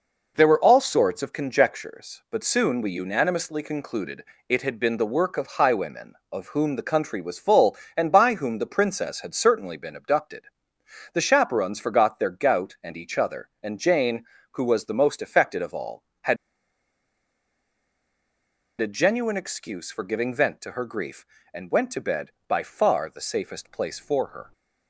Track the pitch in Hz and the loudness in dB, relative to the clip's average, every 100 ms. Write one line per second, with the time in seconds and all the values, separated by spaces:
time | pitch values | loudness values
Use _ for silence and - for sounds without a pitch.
0 | _ _ _ - 156 156 190 254 - 143 | _ _ _ 4 6 6 6 6 4 2
1 | 98 - 135 - 139 127 123 - - - | 2 0 -8 -6 -4 4 2 2 -14 -16
2 | - - _ 113 - 240 208 123 107 90 | -20 -20 _ -6 -2 0 0 0 -2 -4
3 | 92 107 165 175 - 156 147 151 139 113 | -4 0 0 0 -4 -8 -6 -8 -4 -6
4 | 80 69 - _ _ 123 135 113 117 113 | -6 -10 -16 _ _ 0 0 -2 -2 0
5 | 107 135 180 156 - - 139 110 80 60 | 0 0 -2 -2 -6 2 2 2 -2 -8
6 | 58 _ _ 113 - 147 151 127 - 156 | -18 _ _ -10 -6 -2 -2 -2 -2 -2
7 | 151 104 85 - - 208 107 - - - | -2 -6 -8 -6 4 6 6 2 -8 -4
8 | 165 196 240 202 135 110 113 - 202 180 | 4 6 6 0 -4 -4 -2 0 0 -2
9 | 76 - 85 - 226 226 95 80 80 73 | -6 -6 -10 2 2 2 -4 -10 -10 -12
10 | - 151 - - - _ _ _ _ - | -2 -2 -2 -18 -18 _ _ _ _ -20
11 | - 170 - 285 254 117 92 104 120 110 | -6 -4 4 4 4 0 -2 -4 0 4
12 | 110 - 98 90 139 98 95 - 87 82 | 4 2 -2 2 2 2 -2 -10 -14 -12
13 | 85 - 107 69 - _ 104 104 170 165 | -6 -2 -2 -4 -14 _ -10 -2 2 2
14 | 123 117 117 _ _ - 120 110 - 110 | 2 -2 -10 _ _ -6 0 0 0 2
15 | 147 - 101 175 139 92 85 80 57 55 | 2 0 0 2 2 -2 -6 -6 -8 -12
16 | _ _ - 120 _ _ _ _ _ _ | _ _ -2 -2 _ _ _ _ _ _
17 | _ _ _ _ _ _ _ _ _ _ | _ _ _ _ _ _ _ _ _ _
18 | _ _ _ _ _ _ _ - 107 104 | _ _ _ _ _ _ _ -6 -4 2
19 | 175 233 233 196 185 - - 92 - - | 0 2 -4 -6 -8 -12 -10 -12 -10 -10
20 | 95 110 123 123 127 - - 120 120 113 | -6 -2 -2 0 0 -2 -10 -8 -6 -6
21 | 71 - _ _ _ 87 90 147 - - | -8 -12 _ _ _ -14 -2 -2 0 -6
22 | 98 80 71 _ _ 87 - - 208 90 | -4 -4 -6 _ _ -4 -4 0 2 2
23 | 78 73 - 110 92 98 - - 87 - | -4 -10 -6 -4 -6 -12 -14 -8 -6 -8
24 | - 143 113 62 - _ _ _ | -4 -2 -2 -8 -18 _ _ _